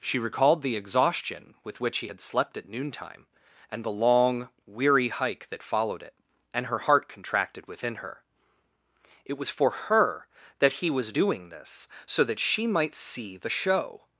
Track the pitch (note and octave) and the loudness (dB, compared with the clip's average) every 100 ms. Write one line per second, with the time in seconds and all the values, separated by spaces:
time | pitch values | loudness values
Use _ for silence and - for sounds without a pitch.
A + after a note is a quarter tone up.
0 | - B2+ A2+ - C#3 E3 C3+ G#2+ G2 B2+ | -2 -2 -2 2 4 4 0 -4 0 2
1 | D3 E3 - E2 - _ - - A#2+ - | 2 0 -8 -12 -14 _ -12 -4 -4 -2
2 | G#2+ - - B2 C#3+ A2 F2+ A2+ C#3+ - | -8 -10 -2 -2 -2 -6 -10 -8 -8 -8
3 | F2 - _ _ _ _ _ A2+ A2+ G#2 | -14 -16 _ _ _ _ _ -6 -4 2
4 | A#2 B2 B2 B2 B2 _ - G#2 C#3 C3+ | 6 6 6 2 -6 _ -18 0 4 4
5 | A#2+ - B2+ F#2+ - - - A2 A2+ F2 | 2 -2 -4 -4 -10 -12 -2 -2 0 -4
6 | D#2+ _ _ _ _ B2 A#2+ A#2 - C#3+ | -10 _ _ _ _ -6 -4 -2 4 4
7 | - G#2 F#2 G#2 F#2+ - E2+ F2 A#2+ A2+ | 4 -16 -2 0 0 -6 -14 -6 -6 -6
8 | - - _ _ _ _ _ _ _ _ | -10 -14 _ _ _ _ _ _ _ _
9 | _ _ - C#3 C#3+ - C3+ - - A3 | _ _ -10 -6 -6 2 2 2 2 4
10 | C3+ D2+ - _ - _ C#3 - F3 C3+ | 4 0 -14 _ -20 _ 2 4 -2 0
11 | A2 A#2 G3+ G#2+ F2 D#2+ C#2 - - - | 0 0 2 0 -6 -16 -16 -16 -16 -18
12 | - - B2 G#2+ - - A#3 F#3 D3+ - | -6 0 2 2 0 0 2 0 0 -4
13 | - - G#2 F#2 A2+ - F#3+ F#3+ - - | -10 -8 -10 -8 -6 -2 0 0 0 -12
14 | _ | _